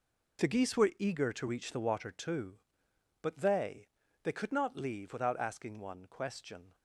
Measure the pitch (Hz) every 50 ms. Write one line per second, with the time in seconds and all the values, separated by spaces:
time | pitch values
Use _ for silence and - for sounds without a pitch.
0 | _ _ _ _ _ _ _ - - 147 208 247 254 240 - 240 214 190 - -
1 | 202 202 185 143 143 120 110 - - 117 120 120 - - - 127 113 113 110 104
2 | - 110 90 - - 165 170 151 107 92 98 _ _ _ _ _ _ _ _ _
3 | _ _ _ _ - 156 160 - 151 196 202 185 123 98 98 - 101 _ _ _
4 | _ _ _ _ _ 165 - - - 208 269 285 285 254 - 139 135 131 113 101
5 | 98 - - 113 123 123 123 123 120 113 107 - - 117 107 107 101 98 92 90
6 | 92 - - - 131 135 - - - - 104 87 87 92 90 _